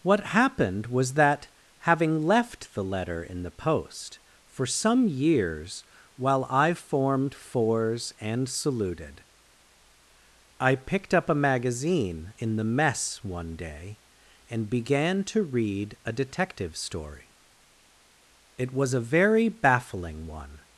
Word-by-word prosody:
What 205 +3 +3
happened 165 - +2
was 130 +1 0
that, 145 -1 +4 0.3
having 165 -2 +3
left 235 +7 +1
the 105 - -4
letter 90 -3 -5
in 90 0 -10
the 85 - -9
post - - -4 0.3
for 130 - -5
some 220 - +3
years 100 - 0 0.3
while 130 0 +1
I 140 +6 +4
formed 135 -4 -1
fours 115 -1 -1
and 115 +4 -3
saluted, 120 - -4 1.4
I 130 +1 +4
picked 190 +10 -4
up 170 -2 +4
a 165 - +4
magazine 130 - 0
in 110 -2 -3
the 110 - -2
Mess 140 +7 +1
one 85 -4 -9
day 85 +5 -13 0.5
and 115 -3 -5
began 145 +10 +1
to 220 +2 0
read 105 - -3
a 115 - -4
detective 135 - -4
story. 75 -3 -9 1.2
It 125 0 -5
was 135 0 0
a 130 - +2
very 200 - +5
baffling 95 - +1
one 75 -1 -15
125 Hz, 125 wpm, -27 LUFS, 100-155 Hz, 1.4 s, very